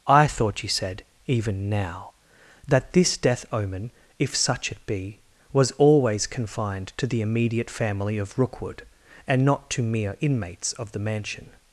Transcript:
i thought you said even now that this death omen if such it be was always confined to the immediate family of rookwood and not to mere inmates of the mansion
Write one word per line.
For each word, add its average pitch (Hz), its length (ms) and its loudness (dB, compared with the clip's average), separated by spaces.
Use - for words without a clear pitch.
i 143 200 8
thought - 360 -2
you 101 60 -8
said 92 340 -4
even 104 420 0
now 92 440 -4
that 131 260 2
this 180 240 4
death - 340 0
omen 101 400 -4
if 135 160 -2
such - 360 -2
it - 160 -14
be 98 340 -6
was 135 200 4
always 139 540 4
confined 101 720 -6
to 131 100 -2
the 117 140 0
immediate 113 500 0
family 104 460 -2
of 101 220 -4
rookwood - 480 -4
and 131 180 2
not 139 260 2
to 123 120 -2
mere 110 380 -2
inmates 113 520 -2
of 110 200 -10
the 107 60 -6
mansion 107 520 -6